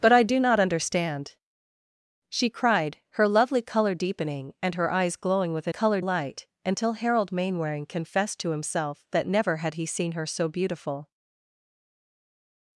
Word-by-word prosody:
"But 225 - +8
I 245 0 +10
do 255 +4 +2
not 245 -4 +5
understand!" 165 -5 0 0.9
she 245 - +1
cried, 210 - +2
her 215 -1 +4
lovely 240 +5 +4
color 220 -4 +1
deepening 160 -7 -4
and 185 -1 -1
her 170 -1 0
eyes 180 -1 +1
glowing 190 -3 0
with 160 +1 -5
a 170 - 0
color 210 +3 +2
light, 180 -7 -3 0.2
until 220 +5 0
Harold 225 -3 +1
Mainwaring 165 -5 -3
confessed 190 +5 -2
to 170 - -2
himself 150 -1 -4
that - - +1
never 190 -4 +2
had 160 -1 -4
he 165 -1 -5
seen 170 +2 -2
her 160 -1 -5
so 165 +2 -1
beautiful. 160 -4 -4
180 Hz, 155 wpm, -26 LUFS, 160-215 Hz, 0.9 s, I